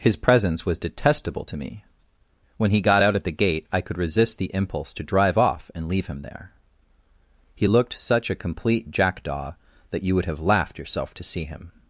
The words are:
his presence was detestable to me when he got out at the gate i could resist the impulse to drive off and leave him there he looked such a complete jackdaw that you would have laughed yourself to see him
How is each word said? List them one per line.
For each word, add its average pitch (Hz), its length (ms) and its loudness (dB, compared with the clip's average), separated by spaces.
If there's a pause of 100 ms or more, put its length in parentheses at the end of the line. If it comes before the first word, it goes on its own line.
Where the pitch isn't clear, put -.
his 110 140 4
presence 101 500 2
was 85 140 -2
detestable - 640 -2
to - 140 -10
me 71 260 -10 (720)
when 104 160 2
he 107 80 4
got 101 240 4
out 101 140 4
at 95 80 -2
the 90 80 -2
gate 80 400 0
i 92 100 0
could - 160 -6
resist 90 400 2
the 95 160 -6
impulse 95 400 -4
to - 80 -10
drive 95 380 2
off - 340 0
and 82 140 -6
leave 92 180 -2
him 69 160 -8
there - 300 -16 (1040)
he 104 100 0
looked 113 300 4
such - 360 0
a 87 60 -2
complete 101 560 -2
jackdaw 76 640 -2 (380)
that 85 120 -4
you 92 100 2
would 92 120 2
have 78 160 -6
laughed 92 360 0
yourself 71 360 -6
to - 100 -14
see 80 220 -6
him 78 260 -14 (180)